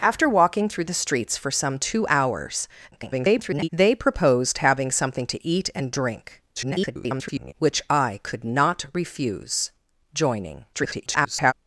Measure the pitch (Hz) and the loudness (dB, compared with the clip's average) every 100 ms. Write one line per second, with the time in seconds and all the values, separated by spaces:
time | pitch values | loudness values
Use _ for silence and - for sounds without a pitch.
0 | 202 233 311 202 175 214 208 - 170 175 | 2 2 2 6 4 4 -2 -2 -4 -4
1 | - 135 107 - - - 143 135 - 226 | 0 -2 -2 -4 -2 -2 -2 -2 -2 -2
2 | 214 147 131 92 73 - - - - - | 2 2 2 -2 -6 -8 -8 -12 -20 -18
3 | 110 131 131 233 - 151 165 170 202 254 | -6 0 2 2 0 -2 -2 4 4 4
4 | 277 - 156 123 127 - 139 135 131 - | 0 4 4 4 2 2 4 4 0 0
5 | 131 131 123 - 160 175 - - 131 139 | -2 -2 -6 -6 -2 -2 -2 -6 -4 -2
6 | 127 107 - - _ - 127 175 190 123 | -2 -4 -14 -20 _ -8 -4 -2 -2 -4
7 | 120 127 - - 127 - 156 - - 147 | -6 -6 -6 -8 -10 -2 0 0 0 2
8 | 127 101 - 113 113 127 151 175 143 175 | 2 -2 -10 -8 -2 2 2 0 -6 -6
9 | 170 - 127 92 57 - - _ _ _ | -6 -4 -4 -4 -6 -6 -6 _ _ _
10 | _ - 151 110 87 69 - - 147 - | _ -2 0 0 -6 -12 -14 -6 -4 -4
11 | - - 143 - 135 - | 0 0 2 2 2 2